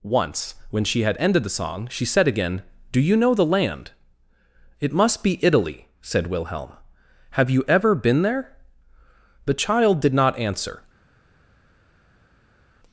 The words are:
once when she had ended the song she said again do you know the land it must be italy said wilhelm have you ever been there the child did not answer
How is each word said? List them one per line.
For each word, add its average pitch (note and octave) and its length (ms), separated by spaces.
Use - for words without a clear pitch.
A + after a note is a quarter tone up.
once G#2 520
when G#2+ 120
she A#2 180
had G#2+ 160
ended F3 280
the G2 60
song F#2 420
she - 140
said F#3 200
again F#2 360
do B2+ 120
you F#3+ 160
know A#3+ 160
the G3+ 100
land D#3 480
it C#3+ 140
must G#3+ 280
be F3+ 220
italy G#2 460
said F2 280
wilhelm E2 440
have C3 180
you C3 180
ever F#3+ 260
been B2 280
there B3+ 340
the C#3 100
child G#3 460
did C3+ 140
not C3+ 240
answer - 460